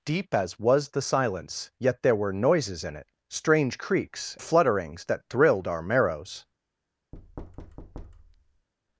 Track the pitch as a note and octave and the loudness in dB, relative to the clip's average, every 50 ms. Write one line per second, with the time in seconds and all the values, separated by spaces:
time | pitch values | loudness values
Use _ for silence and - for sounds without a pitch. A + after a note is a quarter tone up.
0 | _ - D3+ F#3 G3 _ - G#2+ F#2+ F2 - - G2+ A#2 C3 D3 C#3+ - - C#3+ | _ -4 -4 -4 -2 _ -2 -2 -2 -2 -6 0 4 4 4 4 2 -2 -6 -6
1 | C3+ - D3+ C#3 C3 A2+ F#2+ E2+ D#2 D#2 - - - - _ _ A#2 B2 A#2+ _ | -2 0 0 2 2 0 -2 -4 -8 -10 -12 -14 -14 -14 _ _ 0 0 0 _
2 | - C3+ A2+ G2+ G#2 G2+ F#2+ G2 G#2+ C#3 F3 E3 B2+ G#2 F#2 E2 F2 E2 D2+ D2 | 2 2 2 4 0 -2 -2 2 2 2 2 2 0 -4 -8 -8 -10 -10 -10 -12
3 | C#2 _ _ _ _ _ - - - D#3+ D#3 D#3 C#3+ B2 - - - - G3 D3+ | -16 _ _ _ _ _ -14 -4 2 2 4 4 4 0 -2 -6 -4 -2 -2 -2
4 | - - - - - - - - - - D#3 E3 E3+ B2+ G#2 G2 F2 D2+ D#2 F#2 | -2 -4 -10 -14 -14 -14 -14 -14 -6 2 4 4 4 4 2 0 -2 -4 -12 -12
5 | - - A2 - _ _ - A#2+ D3+ D#3 A#2+ G2 F2 F#2 F2 E2 D#2+ F#2 A#2 C3 | -4 -4 -4 -4 _ _ 2 4 4 4 4 2 0 -4 -4 -4 -4 0 2 2
6 | A2+ F2+ D#2+ D2 - - - - - _ _ _ _ _ _ _ _ _ _ _ | 2 2 0 -4 -10 -14 -16 -18 -18 _ _ _ _ _ _ _ _ _ _ _
7 | _ _ - - - - - - - - - - - - - - F2 - - - | _ _ -20 -20 -20 -18 -18 -16 -16 -16 -16 -18 -18 -18 -18 -20 -20 -16 -16 -18
8 | - - - - - - _ _ _ _ _ _ _ _ _ _ _ _ _ | -18 -18 -20 -20 -20 -20 _ _ _ _ _ _ _ _ _ _ _ _ _